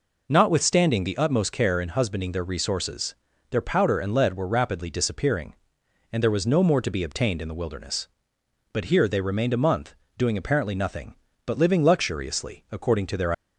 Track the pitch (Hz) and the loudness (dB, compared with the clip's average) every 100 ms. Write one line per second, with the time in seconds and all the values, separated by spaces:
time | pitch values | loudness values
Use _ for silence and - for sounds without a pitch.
0 | _ _ _ 151 208 156 - 175 175 107 | _ _ _ 4 6 4 4 4 4 2
1 | 90 92 156 123 98 - 113 107 87 131 | 0 -2 0 2 0 0 0 2 -2 -2
2 | 117 98 92 90 90 87 - 92 - - | -2 -2 -4 -4 -4 -4 -2 -2 -4 -8
3 | - - _ _ _ 123 - 180 196 95 | -10 -10 _ _ _ -4 0 0 2 2
4 | 95 120 113 92 92 117 123 87 85 87 | 0 2 2 0 -2 0 0 -4 -4 -4
5 | - - 143 95 - - _ _ _ _ | -4 -2 -2 -2 -6 -18 _ _ _ _
6 | _ 113 117 104 98 156 185 139 113 95 | _ 0 2 2 2 4 4 2 0 -2
7 | 80 - 117 82 80 80 82 71 - - | -4 -2 -2 0 -6 -6 -8 -8 -10 -10
8 | - _ _ _ _ _ _ 113 92 185 | -10 _ _ _ _ _ _ -6 0 2
9 | 110 101 95 98 123 120 156 98 71 _ | 4 2 0 -2 0 0 0 0 -4 _
10 | _ - 123 104 - 147 104 95 95 - | _ -2 -2 -2 -2 -2 -2 -2 -4 -6
11 | 117 - _ _ - 117 170 185 147 180 | -14 -20 _ _ -8 0 2 4 4 4
12 | - 76 67 - - - _ 104 - 107 | 0 -4 -6 -8 -10 -14 _ -6 0 0
13 | 95 92 87 85 _ | 0 -2 -2 -2 _